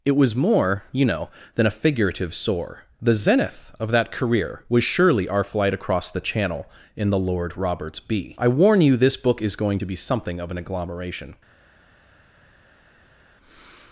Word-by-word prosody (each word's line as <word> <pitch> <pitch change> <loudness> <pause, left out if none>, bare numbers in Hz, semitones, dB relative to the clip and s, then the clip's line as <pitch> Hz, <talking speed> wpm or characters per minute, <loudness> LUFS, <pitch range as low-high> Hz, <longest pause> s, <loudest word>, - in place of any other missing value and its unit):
It 140 - +4
was 135 -5 +3
more, 125 - +2
you 135 +1 +2
know, 120 - -2 0.3
than 115 - +3
a 110 - +3
figurative 105 - -1
soar. - - -2 0.2
The 115 0 +4
zenith 105 -2 +1
of 110 0 -4
that 115 -1 +2
career 120 -5 -2
was 120 0 +4
surely 125 - +3
our 100 +1 0
flight 100 -1 -1
across 95 -1 -2
the - - -4
channel - - -3 0.3
in 105 -1 -1
the 100 -1 +1
Lord 90 -2 -3
Roberts 90 -3 -5
B... 105 -5 -5
I 120 - +2
warn 185 - +6
you 135 -4 +6
this 130 +2 +4
book 120 -3 0
is 105 -3 -1
going 100 -2 -1
to 100 - -5
be 95 0 -7
something 90 -4 -2
of 85 0 -9
an 90 - -6
agglomeration. 90 0 -8
105 Hz, 170 wpm, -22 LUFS, 95-125 Hz, 0.3 s, warn